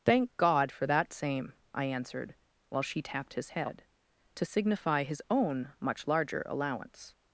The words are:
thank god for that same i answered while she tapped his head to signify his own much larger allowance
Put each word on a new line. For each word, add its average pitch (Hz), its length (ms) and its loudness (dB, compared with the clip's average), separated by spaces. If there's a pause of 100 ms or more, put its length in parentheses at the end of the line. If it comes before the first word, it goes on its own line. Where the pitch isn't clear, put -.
thank 240 340 4
god 147 340 6
for - 160 -4
that 147 260 2
same 131 400 -4 (200)
i 139 120 0
answered 127 500 -6 (340)
while 135 120 0
she 151 200 -4
tapped - 340 -8
his - 160 -6
head - 340 -6 (520)
to 175 100 0
signify 196 580 0
his 143 260 -6
own 147 500 0
much - 280 -4
larger 151 380 0
allowance - 680 -6 (180)